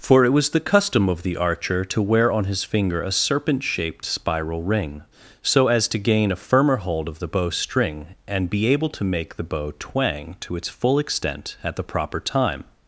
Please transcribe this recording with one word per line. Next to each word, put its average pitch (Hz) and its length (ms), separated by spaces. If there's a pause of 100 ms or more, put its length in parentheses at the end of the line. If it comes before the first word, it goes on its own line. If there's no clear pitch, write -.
For 131 240
it 123 80
was 143 160
the - 180
custom 127 400
of 87 140
the 87 160
archer 87 480
to 107 160
wear 113 300
on 104 140
his 98 180
finger 92 400
a 92 100
serpent 143 500
shaped - 440
spiral 82 580
ring, 82 400 (400)
so 131 240
as 117 220
to 110 100
gain 107 320
a 90 60
firmer 135 400
hold 82 320
of 78 100
the 85 80
bow 90 240
string, 82 640 (100)
and 95 240
be 104 180
able 147 240
to - 120
make 87 320
the 85 140
bow 73 280
twang 85 600
to - 160
its 85 140
full 135 300
extent 73 680
at 82 100
the 90 80
proper 80 380
time. 92 420 (240)